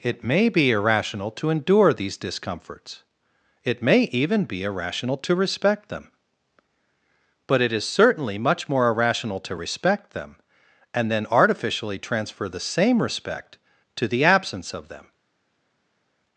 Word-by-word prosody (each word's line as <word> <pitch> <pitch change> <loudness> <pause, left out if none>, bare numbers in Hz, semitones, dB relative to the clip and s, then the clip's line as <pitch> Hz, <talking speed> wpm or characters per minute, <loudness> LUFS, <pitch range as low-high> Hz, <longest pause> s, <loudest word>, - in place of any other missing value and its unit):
It 120 -1 -5
may 180 - +3
be 165 - +4
irrational 105 -1 0
to 155 +8 -3
endure 185 +6 +5
these 100 -2 -7
discomforts; - - -10 0.6
it 120 -1 -3
may 230 - +5
even 165 - 0
be 95 - -8
irrational 100 +6 -4
to 175 +6 -1
respect 195 +3 0
them. - - -11 1.4
But 135 -2 +2
it 120 -1 +2
is 110 -2 -2
certainly 145 - +3
much 170 +9 0
more 130 -4 +2
irrational 115 -3 0
to 95 - -8
respect 180 - -2
them, 75 -1 -11 0.6
and 120 -2 -1
then 110 -1 -1
artificially 100 -2 +1
transfer 110 -3 -5
the 90 -1 -10
same 220 +6 +2
respect - - -6 0.4
to - - -1
the 125 +3 0
absence 180 - +3
of - - -11
them. - - -18
120 Hz, 140 wpm, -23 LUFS, -, 1.4 s, endure